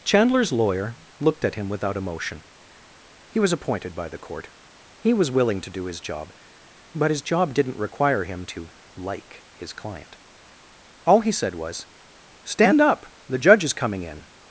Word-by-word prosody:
Chandler's 235 - +4
lawyer 110 -2 -1 0.2
looked 155 +1 +1
at - - -2
him 105 -3 -6
without 100 0 -4
emotion. 90 -4 -7 0.9
He 220 - -2
was 200 -4 +3
appointed - - -5
by - - -8
the - - -12
court. - - -13 0.5
He 230 +1 +3
was 185 - +2
willing 120 -7 +1
to 85 - -10
do 95 -1 -8
his 85 -1 -8
job, 75 +1 -9 0.6
but 155 -1 +1
his 150 -2 -1
job 170 +5 0
didn't 135 -3 0
require 135 +7 0
him 90 -2 -10
to 85 -1 -11 0.3
like - - -11
his - - -12
client. - - -14 0.9
All 200 +6 +7
he 225 -1 0
said - - -2
was, - - -8 0.6
"Stand 300 - +5
up. 295 -2 +2
The 130 - -1
judge 195 - +8
is 150 - +1
coming 105 -7 -4
in." 75 -3 -14
130 Hz, 170 wpm, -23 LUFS, -, 0.9 s, judge